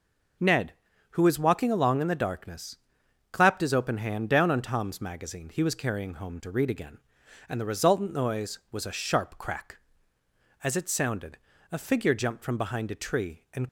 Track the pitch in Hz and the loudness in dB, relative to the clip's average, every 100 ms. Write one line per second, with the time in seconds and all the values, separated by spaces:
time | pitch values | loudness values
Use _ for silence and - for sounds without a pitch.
0 | _ _ _ _ 185 156 87 _ _ _ | _ _ _ _ 4 4 2 _ _ _
1 | _ - 170 151 156 170 247 214 131 131 | _ 4 4 6 2 4 2 4 4 4
2 | 165 165 104 90 - 85 - - _ _ | 0 0 -2 -4 -10 -14 -14 -18 _ _
3 | _ _ _ - 185 185 151 131 127 110 | _ _ _ 4 4 6 0 0 0 -4
4 | 113 104 110 139 175 131 120 123 101 - | -4 -4 2 4 4 2 0 -2 -2 -6
5 | 95 87 85 90 82 - 160 - 131 101 | -8 -8 -10 -12 -8 -2 -2 0 -4 -2
6 | 98 82 92 85 90 104 135 104 78 - | -6 -8 -10 -10 -4 0 0 -2 -10 -16
7 | _ _ _ - - 120 107 104 165 196 | _ _ _ -20 -8 -6 -4 4 4 4
8 | 196 147 123 107 107 - _ 107 104 - | 0 -2 -2 -2 -6 -10 _ -10 -8 -8
9 | - 139 92 - - 76 - - _ _ | 0 0 0 -10 -10 -10 -12 -20 _ _
10 | _ _ _ _ _ _ 135 147 - - | _ _ _ _ _ _ -4 -4 -4 -2
11 | 131 107 80 - _ _ _ 165 - 262 | 0 -2 -8 -18 _ _ _ -10 0 2
12 | 165 117 120 113 - 117 104 113 110 101 | 4 2 0 -2 -4 -2 -2 -4 -4 -6
13 | - 139 92 80 _ 127 127 | -4 -2 -2 -8 _ -8 -6